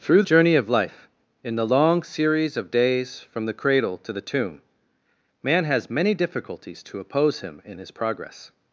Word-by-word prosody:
Through 205 - +5
journey 165 -3 +6
of 125 -7 +2
life, 120 - -1 0.3
in 115 - -6
the 115 0 -1
long 155 +8 +4
series 155 -1 -1
of - - -6
days 125 +1 0
from 110 -1 -6
the 110 - -4
cradle 135 -9 +1
to 95 +6 -10
the 100 - -7
tomb, - - -4 0.8
man 165 +7 +2
has 140 -3 -1
many 195 +7 +1
difficulties 175 -3 -6
to - - -12
oppose 140 +9 0
him 85 -7 -13
in - - -15
his - - -14
progress. 110 -4 -7
135 Hz, 180 wpm, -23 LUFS, 115-160 Hz, 0.8 s, journey